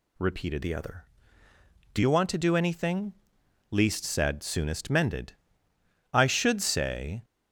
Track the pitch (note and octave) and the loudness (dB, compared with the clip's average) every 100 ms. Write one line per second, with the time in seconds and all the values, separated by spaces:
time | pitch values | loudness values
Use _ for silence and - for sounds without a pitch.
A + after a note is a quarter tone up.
0 | _ _ F#2 - F2 D2 E2+ D#2+ - F2+ | _ _ -2 -2 -6 -4 -4 -6 -8 -14
1 | - _ _ _ - _ _ _ _ - | -20 _ _ _ -20 _ _ _ _ 2
2 | A#2+ D#3+ F#3 E3+ E3+ E3+ F3 E3 E3+ F3+ | 4 4 2 0 2 2 2 0 -2 -2
3 | G#3 - _ _ _ _ _ G#2 G#2+ - | -4 -12 _ _ _ _ _ 4 4 2
4 | - - D2 D2 - F2+ D2+ D#2 - D3 | -4 0 0 -2 -4 -2 -2 -4 0 0
5 | D3 C2+ A#1+ - _ _ _ _ _ _ | 0 -4 -10 -16 _ _ _ _ _ _
6 | _ B2+ C3 - A#3+ A3 - - C2+ B1 | _ 2 2 2 0 0 -2 -2 -2 -4
7 | C#2 A2 - _ _ | -6 -10 -12 _ _